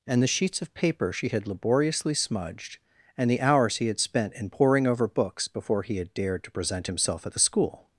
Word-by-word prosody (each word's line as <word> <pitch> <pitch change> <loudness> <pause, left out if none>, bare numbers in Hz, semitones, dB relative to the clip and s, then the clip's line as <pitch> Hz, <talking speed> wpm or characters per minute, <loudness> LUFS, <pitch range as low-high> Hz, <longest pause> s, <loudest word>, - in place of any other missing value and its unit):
And 125 -2 +3
the 130 - +4
sheets 190 +8 +1
of 175 - -10
paper 170 -3 -1
she 125 - -3
had 110 -4 -3
laboriously 135 - +1
smudged, 95 - -4 0.4
and 125 -2 +1
the 125 +1 +1
hours 130 -5 +4
he 115 - -1
had 110 -1 -3
spent 110 -5 0
in 105 -6 -8
poring 135 +4 +4
over 120 -2 +1
books - - -2
before 100 -2 -3
he 100 0 -6
had 90 +3 -8
dared 95 -2 -4
to - - -14
present 90 -1 -4
himself 90 -4 -1
at - - -9
the - - -12
School! - - +3
120 Hz, 220 wpm, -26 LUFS, 100-135 Hz, 0.4 s, the